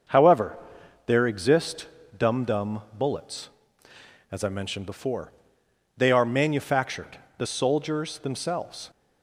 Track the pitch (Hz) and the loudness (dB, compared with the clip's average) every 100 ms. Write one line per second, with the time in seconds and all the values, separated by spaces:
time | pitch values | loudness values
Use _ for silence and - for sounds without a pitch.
0 | _ 139 160 147 95 - - - - _ | _ 6 8 6 2 -8 -20 -20 -20 _
1 | - 117 120 101 92 160 - - - - | 0 2 2 0 2 2 2 -12 -16 -20
2 | - - 117 123 120 104 104 107 - 104 | -20 -2 0 0 -2 -2 -4 -8 -12 -6
3 | 139 95 - - - _ _ _ - - | -4 -4 -10 -16 -16 _ _ _ -20 -20
4 | - - _ 98 101 98 95 101 95 98 | -20 -20 _ -6 -6 -4 -8 -8 -10 -8
5 | 135 113 78 _ _ _ _ _ _ - | -6 -6 -10 _ _ _ _ _ _ 0
6 | 127 123 117 131 151 143 - 135 131 - | 4 6 4 2 0 0 0 0 0 -8
7 | 82 - _ - 123 - 131 147 147 151 | -12 -20 _ -8 -8 -2 0 0 -2 -6
8 | 156 - 135 127 - 170 - - - _ | -6 -8 -8 -6 -6 -6 -8 -16 -20 _
9 | _ _ | _ _